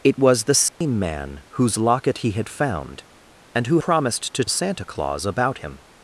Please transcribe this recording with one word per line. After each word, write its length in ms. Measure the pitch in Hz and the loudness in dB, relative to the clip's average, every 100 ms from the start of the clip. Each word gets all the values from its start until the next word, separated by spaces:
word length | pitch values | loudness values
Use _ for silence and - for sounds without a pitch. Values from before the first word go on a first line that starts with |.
It 140 | - 135 | 4 6
was 280 | 131 127 | 4 4
the 100 | 110 | 2
same 420 | 139 - - 165 113 | 2 2 -2 -2 0
man 460 | 90 76 69 69 - - | -2 -4 -8 -12 -10 0
whose 180 | 123 110 | 2 2
locket 420 | 113 123 135 - | 2 2 0 -2
he 120 | 120 | -2
had 180 | 101 104 | -2 -6
found, 540 | - 147 85 67 67 - - - - - | -4 -2 -2 -8 -14 -20 -20 -20 -20 -6
and 140 | 120 120 | -4 2
who 120 | 165 | 2
promised 500 | 165 160 131 - - | 4 2 2 -2 -6
to 120 | - 123 | -4 -2
Santa 380 | - 185 190 | 0 -2 -4
Claus 380 | - - 71 73 | -8 -4 -4 -2
about 360 | 98 98 123 - | -4 0 -2 -2
him. 260 | 73 69 - - | -12 -14 -20 -20